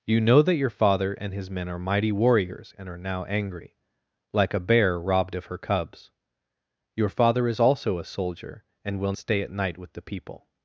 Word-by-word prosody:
You 110 +1 +3
know 120 +6 +7
that 180 +3 +2
your 135 -4 0
father 100 -3 +2
and 100 -1 -8
his 95 -1 -7
men 90 -2 -6
are 90 - -6
mighty 100 +4 0
warriors 105 -3 +1
and 95 -1 -12
are 85 - -10
now 90 +1 -5
angry, 100 -4 -5 0.6
like - - +2
a 100 - 0
bear 95 -2 +3
robbed 95 +1 0
of 90 - -7
her - - -9
cubs. - - -4 0.8
Your 110 -2 +1
father 120 +3 +3
is 115 0 -3
also 120 -7 +3
a - - -7
soldier 90 -1 -8 0.2
and 100 -1 -5
will 100 0 -1
stay 105 -3 -1
at - - -8
night 95 -3 -3
with 90 -1 -15
the - - -12
people. - - -12
100 Hz, 205 wpm, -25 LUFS, 90-110 Hz, 0.8 s, know